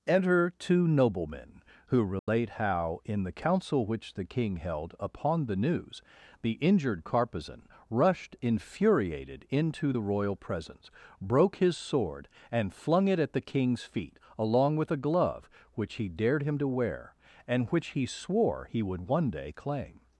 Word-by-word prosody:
Enter 180 0 +5
two 180 0 +2
noblemen 100 - +1 0.3
who 125 -2 +4
relate 110 +3 -1
how, 90 -5 -1
in 105 -3 -2
the 90 - -7
council 160 -6 +1
which 110 0 -5
the 100 - -6
King 100 0 -3
held - - -6
upon 155 0 -1
the 100 -4 -3
news, 95 - -2 0.4
the 115 - 0
injured 140 - +3
Carpezan 115 - -2 0.2
rushed 165 +10 +2
infuriated 110 - +1
into 150 0 +1
the 120 -4 0
royal 100 -1 -1
presence, - - -9 0.3
broke 135 - +4
his 180 -4 +3
sword, 70 +1 -2 0.2
and 110 -6 -1
flung 180 +5 +3
it 190 -3 +3
at 145 - +1
the 135 - -1
King's 125 -4 0
feet - - -8 0.2
along 125 +7 +3
with 155 +2 -1
a 160 - +1
glove 150 +6 +1 0.3
which 105 - -4
he 105 -5 -4
dared 115 - +1
him 145 0 -1
to 145 -1 0
wear, 125 -3 -3 0.3
and 120 -1 +1
which 170 -3 +1
he 135 -4 -2
swore 220 - 0
he 115 - -3
would 90 -3 -5
one - - +2
day 75 - -9
claim. 140 - -7
125 Hz, 160 wpm, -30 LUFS, 100-155 Hz, 0.4 s, Enter